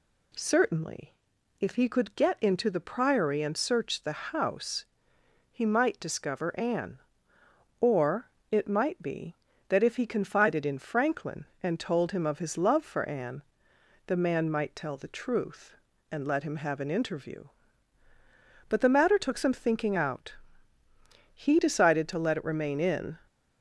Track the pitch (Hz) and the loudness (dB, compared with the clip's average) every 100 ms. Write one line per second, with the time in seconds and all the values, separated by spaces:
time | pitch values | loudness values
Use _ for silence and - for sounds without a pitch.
0 | _ _ _ - - 302 - 160 160 - | _ _ _ -10 2 4 4 0 -4 -12
1 | - _ _ _ _ _ 196 - 247 254 | -16 _ _ _ _ _ -4 0 0 0
2 | 208 - 311 - 208 185 220 180 - - | -2 0 0 2 0 2 0 -4 -6 -2
3 | 262 262 151 147 151 160 - 240 220 - | 2 2 2 0 -2 -4 0 0 -2 -6
4 | 151 151 - 320 151 - - - - _ | -6 -8 -6 -2 -2 -4 -8 -8 -10 _
5 | _ _ _ _ _ - 220 220 254 - | _ _ _ _ _ -4 0 2 2 -2
6 | 160 - 151 135 165 - 233 208 98 123 | -8 -6 -6 -4 -4 -4 -2 -2 -6 -12
7 | _ _ _ _ _ _ _ _ 240 196 | _ _ _ _ _ _ _ _ 4 4
8 | 147 196 - _ _ 214 - 202 285 - | 4 0 -6 _ _ -2 2 0 0 -4
9 | 143 - 165 - _ _ _ 190 233 233 | -8 -8 -12 -16 _ _ _ 4 4 2
10 | 233 220 185 202 185 156 143 139 - 233 | -2 -2 0 2 2 2 -2 -6 -2 0
11 | 294 311 139 - - _ 180 165 - 175 | 0 -2 -8 -10 -16 _ -4 -4 0 0
12 | 175 185 156 147 156 - 190 302 - 156 | 2 0 -2 -2 -6 0 2 2 0 -4
13 | - 143 123 135 _ _ _ _ _ _ | -4 -6 -8 -10 _ _ _ _ _ _
14 | - 180 175 170 160 151 151 - 156 139 | -4 0 2 2 0 -2 -4 -8 -10 -10
15 | - - - 233 - - - - _ _ | -12 -10 -2 -2 -2 -10 -20 -20 _ _
16 | _ 156 139 139 156 151 151 143 143 180 | _ -6 -2 -2 -2 -6 -4 -4 -2 -2
17 | 247 165 - - - _ _ _ _ _ | -2 -6 -10 -14 -16 _ _ _ _ _
18 | - - _ _ _ - - 220 254 277 | -20 -20 _ _ _ -20 -4 2 6 6
19 | 339 403 - - 277 247 240 226 214 185 | 6 4 2 0 -2 0 0 0 0 0
20 | 143 123 - - - - _ _ _ _ | -2 -4 -12 -20 -20 -20 _ _ _ _
21 | - - _ - - 311 320 - 175 156 | -20 -20 _ -4 2 4 4 6 6 6
22 | 156 170 160 156 156 156 151 143 180 156 | 0 -2 0 0 -2 -2 -2 0 0 0
23 | - 160 _ _ _ _ | -4 -12 _ _ _ _